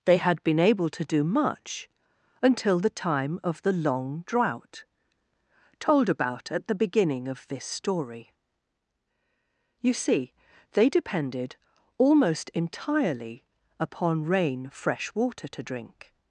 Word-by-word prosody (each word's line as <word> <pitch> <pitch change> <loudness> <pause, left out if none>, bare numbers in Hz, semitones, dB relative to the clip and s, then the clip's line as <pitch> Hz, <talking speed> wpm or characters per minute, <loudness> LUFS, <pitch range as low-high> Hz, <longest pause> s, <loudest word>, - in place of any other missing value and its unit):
They 175 -1 +8
had 175 -2 +1
been 160 0 +3
able 180 -2 +5
to 165 +2 -6
do 150 0 +2
much 205 - -1 0.5
until 225 -8 +4
the 220 - +2
time 160 -5 -2
of 170 -4 -3
the 195 - +2
long 150 -2 -2
drought, 240 - -2 1.0
told 280 -8 +4
about 125 -6 -2
at 175 +2 -4
the 220 - 0
beginning 180 - +1
of 130 -1 -9
this 135 -2 -8
story. 140 - -5 1.5
You 250 +1 +2
see, 130 - 0 0.4
they 220 +5 +6
depended 140 - -2 0.4
almost 265 - +5
entirely 165 - -2 0.4
upon 160 0 -1
rain 150 -7 0
fresh - - -3
water 230 -6 -2
to - - -11
drink. 125 -4 -11
170 Hz, 125 wpm, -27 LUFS, 140-220 Hz, 1.5 s, They